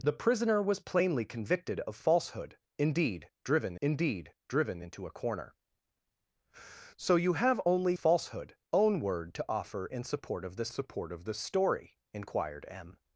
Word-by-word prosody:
The 150 +1 +3
prisoner 225 +2 +3
was 200 -1 +1
plainly 175 - +2
convicted 120 - -2
of 105 - -7
falsehood, 160 +9 +1 0.2
indeed 145 - +1
driven 90 - +1
indeed 145 - 0
driven 85 - 0
into 90 -1 -11
a - - -9
corner. - - -5 1.4
"So 180 - +4
you 175 +1 +4
have 255 +7 +3
only 180 0 +4
falsehood 170 -1 +1
own 210 -4 +5
word 85 -5 -3
to - - -4
offer 95 - -3
in 125 -1 -7
support - - -5
of 95 0 -9
this 115 -1 -2
support 130 -5 -6
of 85 0 -10
this 110 -1 -4
story?" 190 - 0 0.2
inquired 75 -8 -4
M. 90 -2 -13
145 Hz, 150 wpm, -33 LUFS, -, 1.4 s, own